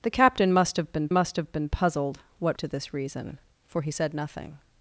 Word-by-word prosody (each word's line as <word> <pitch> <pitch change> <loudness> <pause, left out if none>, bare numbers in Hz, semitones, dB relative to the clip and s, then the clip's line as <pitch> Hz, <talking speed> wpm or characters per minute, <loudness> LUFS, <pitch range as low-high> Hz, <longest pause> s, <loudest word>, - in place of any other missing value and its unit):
The 230 - +1
captain 240 -6 +6
must 185 -1 +4
have 170 -2 -2
been 150 -1 -2
must 180 -1 +2
have 165 -2 -3
been 150 -1 -3
puzzled 145 -7 0 0.2
what 165 -2 0
to 160 - -5
this 140 0 -7
reason, 140 0 -7 0.3
for 170 - -3
he 155 0 -4
said 155 +1 -2
nothing. 150 0 -8
155 Hz, 210 wpm, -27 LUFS, 150-180 Hz, 0.3 s, captain